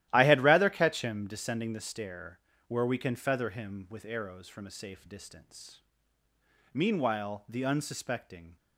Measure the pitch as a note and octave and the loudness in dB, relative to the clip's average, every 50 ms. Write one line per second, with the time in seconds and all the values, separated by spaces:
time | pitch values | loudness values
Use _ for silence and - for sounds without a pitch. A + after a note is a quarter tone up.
0 | _ _ - B2 C3 D3 D3 C3+ B2+ C#3+ D#3 F3+ G3+ G3 - - E3+ D#3+ - - | _ _ 6 8 10 10 8 8 10 8 8 8 6 4 4 2 2 2 2 -2
1 | - A#2+ A2 G#2 G#2 F#2+ G#2+ G#2 - - A#2 A2+ A2+ A2+ A2 G#2+ - - - - | -6 -4 -4 -6 -6 -8 -8 -8 -6 -6 -4 -4 -4 -6 -6 -8 -10 -10 -8 -8
2 | G#2+ F#2+ F2+ F2 E2+ E2+ F#2+ _ _ _ _ _ _ _ A#2+ A#2+ A#2+ B2 B2+ B2 | -8 -8 -10 -12 -14 -16 -16 _ _ _ _ _ _ _ 0 0 2 2 0 0
3 | - C3+ A#2+ - - C#3 C3+ B2+ B2 G#2+ F#2+ A#2 G#2+ G2 G2+ G2 F#2 F2+ A2 G#2+ | 0 -4 -4 -2 0 -2 0 0 -2 -4 -4 -8 -10 -10 -10 -12 -12 -12 -14 -14
4 | - G#2+ A#2 A#2 G#2 F#2+ F2+ F#2 F2+ - - A2+ G2+ F#2 - - - G2+ F#2+ - | -10 -8 -6 -6 -6 -8 -12 -14 -18 -16 -14 -14 -12 -12 -12 -12 -12 -12 -12 -14
5 | - F2 G2 G2 - - - D#2+ - _ - - - - - - _ _ _ _ | -16 -18 -16 -16 -16 -18 -20 -20 -20 _ -20 -20 -20 -20 -20 -20 _ _ _ _
6 | _ _ _ _ _ _ _ _ _ _ _ _ _ _ - B2 F3 A3+ A3 E3+ | _ _ _ _ _ _ _ _ _ _ _ _ _ _ -4 -2 0 0 2 2
7 | C3 A#2 G#2+ G#2+ G#2 G#2 G#2 G#2 - - A2+ B2 C3 C3 C#3 D3+ D3 - C3+ - | 0 0 0 -2 -4 -6 -8 -10 -12 -8 -6 -2 0 0 0 0 -2 -6 -10 -10
8 | - - B2 A#2 - _ F#2+ E2+ E2 E2+ E2+ _ _ _ _ | -6 -6 -6 -6 -8 _ -18 -18 -18 -20 -20 _ _ _ _